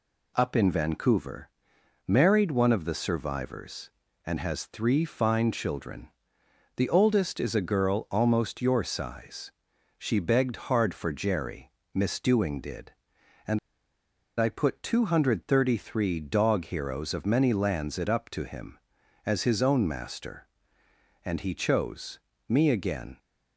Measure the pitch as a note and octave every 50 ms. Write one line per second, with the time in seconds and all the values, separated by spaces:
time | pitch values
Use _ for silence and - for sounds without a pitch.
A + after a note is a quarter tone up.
0 | _ _ _ _ _ _ _ - B2 - - B2 G2+ F#2 D#2 E2+ D#2 D#2+ D#2+ -
1 | - C3 A2+ F#2 - C2+ G#1 - - _ _ _ _ _ _ _ _ _ _ _
2 | _ - F#2+ B2 D#3 F#3 G#3 G#3+ G#3 E3+ C#3+ B2 A#2+ B2 A#2 G2 D#2 E2 D#2 -
3 | - - F2 D#2 C#2+ D2 C#2 C2+ B1+ B1 G#1+ G#1 G1+ - - - - - _ _
4 | _ _ _ _ _ - F2 C#2+ D#2+ F2 D#2 - - _ - - A2 A#2+ C3 D3+
5 | E3 - - - A#2 A2 A2+ A2+ A#2 A#2 G#2+ - - F#2+ D2+ C#2 - A#1+ G#1+ G#1+
6 | B1+ - _ _ _ _ _ _ _ _ _ _ _ _ _ - B2+ - D3+ F#3
7 | G#3 A3 G3 G3+ F#3 - - - B2+ G#2+ G2+ G#2+ F2+ E2+ G#2 F#2+ F#2+ F#2+ G2 A2
8 | - _ - G#2 A#2 A#2+ A#2 A#2 A#2 - - - B2+ B2 B2+ A#2+ F#2+ - - -
9 | C#2+ B1 A#1+ A#1+ - - - - - - _ _ _ _ _ _ _ _ _ _
10 | - - - G#2 E2+ F2 A2+ B2 C3+ B2+ A2+ - - - C3 A#2+ A2+ G2+ - -
11 | - E2+ D2 C#2+ - G2+ F#2 D#2 C2+ A#1+ G#1+ G#1+ - _ _ _ _ _ _ G2
12 | G2+ F#2+ - - - B2+ B2+ A#2 G2 D#2 C#2+ C2+ C2+ C#2+ B1+ A1 - - _ _
13 | _ _ _ _ _ _ _ _ _ - A2 G#2+ _ _ _ _ _ _ _ _
14 | _ _ _ _ _ _ _ - A2+ A2+ - - - C3+ - _ - - - A#3+
15 | A#3 F3 E3+ D#3+ C#3+ C3+ A2+ E2+ _ - C#3 C3+ C3 B2+ A#2+ G#2+ - - - A2
16 | G#2 F#2+ F2 E2 D2+ C#2+ - G#2 A2 A2+ A2 F#2+ D#2+ - F#2 D#2+ C#2+ C2+ C2 C#2
17 | D#2 - - E2+ - G2 A2 B2+ C3+ B2+ A2 G2 G#2 G2+ F#2 D#2+ D2+ D2+ - F#2
18 | F2 G2 A2+ A#2 _ - - - C#2+ C2+ - B1 A1 - - _ _ _ _ _
19 | _ _ _ _ _ A2 G#2+ - - B2+ A2+ G2 B2 C3 C#3+ C3 G#2 D#2+ C#2+ B1+
20 | A#1+ - - - - B1 G1+ - - _ _ _ _ _ _ _ _ _ _ _
21 | _ _ _ _ _ F#2 F2 E2 - F#2+ E2+ - - - C#3 G#2+ C#2 A#1 A#1 -
22 | - - - - _ _ _ _ _ - A2 C#3 D#3+ D#3 B2 G2 - F#2+ D#2 C2
23 | A1+ A1+ B1+ _ _ _ _ _ _ _ _